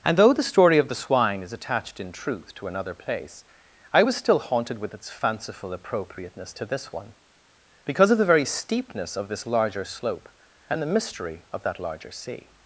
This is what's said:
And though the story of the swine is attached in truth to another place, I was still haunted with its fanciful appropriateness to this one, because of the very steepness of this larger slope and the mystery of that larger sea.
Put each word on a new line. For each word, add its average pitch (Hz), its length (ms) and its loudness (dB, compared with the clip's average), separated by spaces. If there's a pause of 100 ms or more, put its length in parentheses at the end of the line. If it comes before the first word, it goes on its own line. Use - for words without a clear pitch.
And 160 140 2
though 220 160 10
the 269 100 0
story 170 340 6
of 139 100 4
the 123 80 -6
swine 107 480 2
is 92 100 -10
attached - 460 -6
in 92 120 -8
truth - 440 -8
to 101 120 -10
another 92 280 -6
place, - 480 -8 (500)
I 175 100 8
was 240 140 4
still 185 240 4
haunted 117 400 -2
with 104 140 -8
its - 160 -16
fanciful 107 640 -4
appropriateness 92 800 -10
to - 120 -8
this 131 280 -8
one, 101 200 -12 (720)
because 190 260 4
of 233 60 6
the 214 80 2
very 160 200 6
steepness - 720 -6
of 98 100 -6
this 101 180 -8
larger 110 380 0
slope 90 460 -6 (400)
and 160 120 -4
the 147 40 -4
mystery 117 680 -4
of - 120 -8
that 92 160 -4
larger 82 320 -8
sea. - 380 -14 (160)